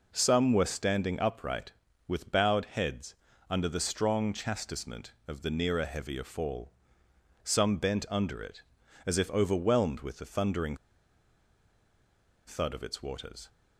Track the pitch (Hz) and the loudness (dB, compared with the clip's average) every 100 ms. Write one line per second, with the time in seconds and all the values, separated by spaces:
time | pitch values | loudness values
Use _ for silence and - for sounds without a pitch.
0 | _ - - 123 131 107 87 - 98 101 | _ 0 4 6 6 6 4 0 0 2
1 | 92 90 110 - 65 62 - _ _ _ | 0 0 0 0 -6 -6 -6 _ _ _
2 | - 87 - 98 104 104 - - 82 64 | -4 -4 2 4 4 4 0 -2 -2 -2
3 | - - _ _ _ 92 87 85 - - | -14 -20 _ _ _ 0 0 -2 -4 0
4 | 107 110 107 98 - 104 - - - 58 | 2 2 0 -2 -6 -6 -6 -8 -8 -12
5 | - _ - 71 78 80 87 85 73 76 | -14 _ -12 -6 -2 0 2 0 -2 -6
6 | 67 64 62 - 78 62 57 _ _ _ | -6 -8 -8 -4 -4 -4 -12 _ _ _
7 | _ _ _ _ - - 104 98 95 104 | _ _ _ _ -2 2 4 4 2 0
8 | - 101 95 60 52 - _ _ _ - | 0 -2 -2 -2 -10 -14 _ _ _ -8
9 | - 90 90 101 95 95 90 120 90 67 | 0 0 2 2 2 2 4 4 2 -2
10 | 69 - 76 - 101 87 80 71 _ _ | -8 -10 -6 -2 0 0 -2 -4 _ _
11 | _ _ _ _ _ _ _ _ _ _ | _ _ _ _ _ _ _ _ _ _
12 | _ _ _ _ - - 78 65 60 - | _ _ _ _ -10 -4 -2 -4 -10 -8
13 | 69 65 - - - _ _ | -8 -8 -10 -14 -18 _ _